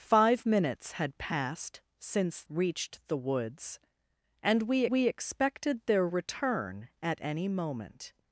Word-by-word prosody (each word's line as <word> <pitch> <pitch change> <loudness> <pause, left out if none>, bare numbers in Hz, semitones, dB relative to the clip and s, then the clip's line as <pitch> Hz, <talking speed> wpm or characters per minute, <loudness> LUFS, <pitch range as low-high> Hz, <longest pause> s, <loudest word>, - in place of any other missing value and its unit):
Five 225 +2 +6
minutes 205 -8 +2
had 145 -5 -3
passed 150 0 -4 0.2
since 185 -5 -2
reached 170 +2 -2
the 155 - +1
woods, 130 +1 -4 0.6
and 220 +2 +5
we 255 +1 +3
we 255 0 +4
expected 275 0 -1
their 190 -5 +5
return 170 - -2
at 165 -1 -1
any 150 +6 -3
moment. 155 - -5
180 Hz, 125 wpm, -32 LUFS, 150-225 Hz, 0.6 s, Five